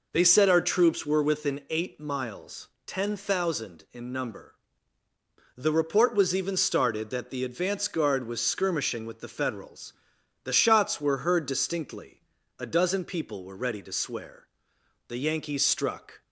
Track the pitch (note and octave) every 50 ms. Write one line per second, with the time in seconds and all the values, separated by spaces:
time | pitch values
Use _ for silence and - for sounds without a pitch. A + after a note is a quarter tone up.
0 | _ _ - E3+ F3+ - - G#3 G3+ F#3+ F3+ F3 E3+ - - F#3 F3 E3 D#3+ -
1 | - D3 D3+ D3+ D3 D3 D3+ D3 - D3 C#3 C#3 - - D#3+ D#3+ F3+ F3 - -
2 | D3+ D3 C#3+ C#3 B2+ A#2 G2+ F2 D#2 D2+ - - - _ _ _ _ - - F#3+
3 | G3 G#3 G#3 G3 - - G3 F3+ F3 E3+ D#3+ - A2+ F#2+ F2 D#2+ - _ - B2
4 | A#2+ B2 B2+ C3 C3 A#2+ G2+ F2+ D2+ C#2+ _ _ _ _ _ _ _ _ _ _
5 | _ _ _ _ _ _ _ _ _ _ _ B2+ B2+ D#3 D3+ D#3+ D#3+ D#3+ - G#3
6 | A#3 B3 A3 G3+ F#3+ D3 E3 F#3+ F3 F#3 G3 F3 - - - D#3 C3 A#2+ G#2+ G#2+
7 | A2 G#2+ C3 B2+ A#2+ - C3+ B2+ B2+ B2 A#2 - F3+ F#3+ G#3 G3 - - - E3
8 | D3+ C#3+ C#3 C3 B2 A2+ A#2 A2+ - - - - F#3+ F#3+ F3 D3 B2+ - - A#2
9 | A2 A2+ A2 _ - A2+ - - D3 C3+ A2 G2 E2+ C#2+ - - - - _ _
10 | _ _ _ _ _ _ _ _ _ C3 B2+ - - A3+ A3 G#3+ G3+ - - -
11 | D3 C#3+ C#3 B2+ C3 E3+ F3+ E3+ D3+ B2+ C3+ - - - F3 E3+ D3 - - G2+
12 | D#2 C#2 - _ _ _ _ _ _ _ _ - B2+ A#2 G#2 E3 F#3 F3 F#3 F#3+
13 | F3+ - - F3 - - G#2+ F#2+ F2+ F#2+ F#2+ F#2+ B2 B2 A2 G2+ F2 F#2+ F#2 -
14 | - - A#2+ G#2+ F2 D2 B1+ - _ _ _ _ _ _ _ _ _ _ _ _
15 | _ _ A#2 B2 C3+ D3 D#3+ D#3+ D3+ - D3 C3+ - - - - C#3+ B2+ F#2 -
16 | - - - - _ _